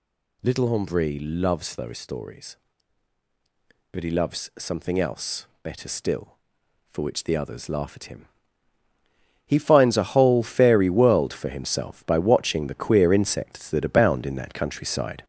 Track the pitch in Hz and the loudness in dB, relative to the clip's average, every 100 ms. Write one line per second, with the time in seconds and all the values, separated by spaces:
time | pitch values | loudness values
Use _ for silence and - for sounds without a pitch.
0 | _ _ _ _ 113 127 120 113 92 87 | _ _ _ _ -2 0 0 -2 0 0
1 | 78 71 76 85 90 85 - - 58 60 | 0 -4 -6 -2 0 -2 -4 -8 -10 -12
2 | - 64 50 - - - _ _ _ _ | -10 -10 -10 -16 -18 -20 _ _ _ _
3 | _ _ _ _ _ _ _ _ _ 90 | _ _ _ _ _ _ _ _ _ -8
4 | 82 85 82 - - - - 82 - 90 | -2 -2 -2 -4 -10 -10 -8 -6 -2 -2
5 | 80 - - - - _ 80 - 76 - | -2 -4 -8 -8 -10 _ -12 -12 -8 -6
6 | - 71 - _ _ _ _ _ _ - | -4 -4 -8 _ _ _ _ _ _ -6
7 | 73 - - 78 71 58 - 76 71 - | -6 -6 -4 -4 -4 -10 -8 -6 -6 -12
8 | - - - _ _ _ _ _ _ _ | -16 -18 -20 _ _ _ _ _ _ _
9 | _ _ _ _ _ 147 - 151 123 110 | _ _ _ _ _ 0 6 6 6 2
10 | 92 139 131 123 113 - 127 110 92 95 | 2 4 4 4 0 4 6 6 4 6
11 | 123 95 69 - 69 69 64 - - - | 6 6 0 -6 -8 -6 -4 -4 -6 -10
12 | - 82 95 120 - 80 73 - - 107 | 0 0 4 2 2 -4 -6 -8 2 4
13 | 87 101 101 - - - - 78 69 - | 6 4 2 -4 -8 -12 -6 -4 0 2
14 | 107 65 67 65 - - 76 - - - | 2 0 -6 -8 -10 -6 -8 -6 -6 -4
15 | 58 - | -6 -8